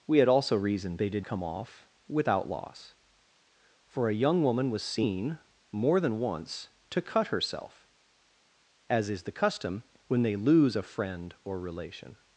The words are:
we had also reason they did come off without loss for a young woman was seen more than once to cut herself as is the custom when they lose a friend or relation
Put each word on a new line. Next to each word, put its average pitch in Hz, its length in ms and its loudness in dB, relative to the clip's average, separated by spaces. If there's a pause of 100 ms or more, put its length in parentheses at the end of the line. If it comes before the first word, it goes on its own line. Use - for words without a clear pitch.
we 156 100 6
had 131 100 8
also 127 300 4
reason 98 400 0
they 101 120 0
did 98 160 -4
come 95 180 -4
off 87 460 -8 (180)
without 143 420 0
loss - 460 -10 (920)
for 120 220 -2
a 107 60 0
young 151 300 2
woman 127 260 2
was 107 120 -4
seen 110 560 -2 (340)
more 131 280 2
than 113 200 -2
once 85 480 -6 (220)
to 175 120 -2
cut - 260 -2
herself - 600 -6 (1000)
as 110 200 0
is 95 120 -4
the 104 100 -8
custom - 520 -2 (240)
when 120 140 2
they 107 140 2
lose 131 400 4
a 101 60 0
friend 92 520 -6 (100)
or 98 140 -6
relation 85 600 -10 (200)